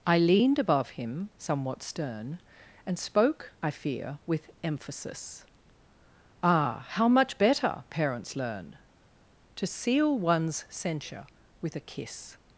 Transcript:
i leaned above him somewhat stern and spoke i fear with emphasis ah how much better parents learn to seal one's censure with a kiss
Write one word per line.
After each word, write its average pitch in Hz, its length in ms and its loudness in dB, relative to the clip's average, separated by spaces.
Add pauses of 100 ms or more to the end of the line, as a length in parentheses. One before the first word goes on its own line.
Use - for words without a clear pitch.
i 170 120 4
leaned 202 400 6
above 160 340 2
him 139 460 -8
somewhat 135 460 -4
stern 131 560 -8 (460)
and 180 120 -2
spoke - 540 2 (100)
i 156 80 0
fear 143 580 -6
with 160 240 -2 (120)
emphasis - 800 -8 (1000)
ah 156 460 2
how 226 200 2
much 254 300 4
better 240 500 2
parents 131 460 -2
learn 113 420 -6 (800)
to 202 100 -4
seal 285 500 0
one's 165 540 0
censure 151 560 -6 (340)
with 165 160 -6
a 147 60 -8
kiss - 560 -12 (200)